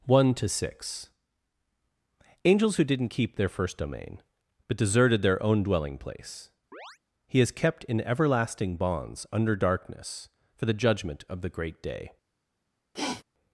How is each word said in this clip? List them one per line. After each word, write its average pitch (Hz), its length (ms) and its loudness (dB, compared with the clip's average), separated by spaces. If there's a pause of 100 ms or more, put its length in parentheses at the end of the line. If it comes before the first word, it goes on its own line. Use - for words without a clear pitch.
One 131 260 6
to 113 160 -2
six - 640 -8 (1300)
Angels 202 340 4
who 160 100 4
didn't 131 240 0
keep - 260 -2
their 98 140 0
first - 260 -4
domain, 60 460 -10 (440)
but 110 120 -4
deserted 113 440 4
their 95 200 4
own 107 200 4
dwelling 78 360 0
place, - 540 -16 (720)
he 131 140 2
has 120 100 4
kept - 360 -2
in 113 160 -2
everlasting 117 760 0
bonds 82 560 -4
under 110 240 0
darkness - 720 -4 (300)
for - 80 -4
the 110 80 0
judgment 104 560 -2
of 90 120 -8
the 90 80 -6
great 82 320 -8
day. 62 300 -8 (1400)